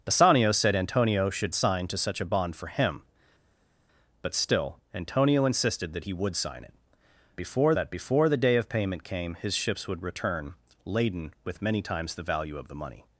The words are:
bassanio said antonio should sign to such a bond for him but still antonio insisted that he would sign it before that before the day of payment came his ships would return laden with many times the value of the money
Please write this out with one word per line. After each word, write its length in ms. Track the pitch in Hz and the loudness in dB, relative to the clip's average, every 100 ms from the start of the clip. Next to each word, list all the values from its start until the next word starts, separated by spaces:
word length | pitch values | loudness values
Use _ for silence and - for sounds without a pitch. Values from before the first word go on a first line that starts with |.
bassanio 480 | - - 180 143 107 | -2 4 6 8 6
said 240 | 104 110 | 4 2
antonio 540 | 98 92 127 113 101 98 | 2 2 2 2 2 0
should 240 | - 101 | 0 -4
sign 320 | - 113 92 92 | 0 0 0 -4
to 100 | 95 | -4
such 220 | - - | -4 -4
a 40 | |
bond 320 | 90 98 87 82 | -2 0 -2 -6
for 100 | 82 | -8
him 380 | - 113 73 _ _ _ _ _ _ _ _ _ _ _ _ | -2 -2 -2 _ _ _ _ _ _ _ _ _ _ _ _
but 100 | 87 | -6
still 460 | - - 104 69 - _ | -4 2 2 0 -8 _
antonio 500 | - 85 131 139 143 | -10 -2 2 4 4
insisted 480 | 135 120 120 - 87 | 2 2 -2 -2 -6
that 120 | 82 | -6
he 100 | 85 | -6
would 240 | 87 98 85 | -4 -4 -2
sign 280 | 76 62 | -6 -10
it 100 | - _ _ _ _ _ _ - | -18 _ _ _ _ _ _ -12
before 360 | 85 127 151 | -6 2 4
that 180 | 156 82 | 2 0
before 360 | 87 - 135 156 | -6 0 2 4
the 140 | 139 | 4
day 140 | 127 | 6
of 120 | 120 110 | 4 2
payment 360 | 113 98 87 | 0 0 -2
came 320 | - 92 87 | -4 -4 -4
his 200 | 85 104 | -4 -4
ships 320 | - - 95 - | -2 -2 -4 -6
would 140 | 87 | -6
return 540 | 90 - 104 82 73 - _ _ | -6 -4 -4 -4 -6 -14 _ _
laden 520 | - 107 117 90 76 - | -4 0 0 -2 -10 -10
with 180 | - - | -10 -4
many 220 | 104 107 | -2 -2
times 320 | - 85 82 | -2 -6 -6
the 80 | - | -8
value 340 | 82 78 78 73 | -4 -2 -4 -8
of 120 | 62 | -10
the 60 | |
money 300 | 71 71 55 - | -10 -10 -12 -20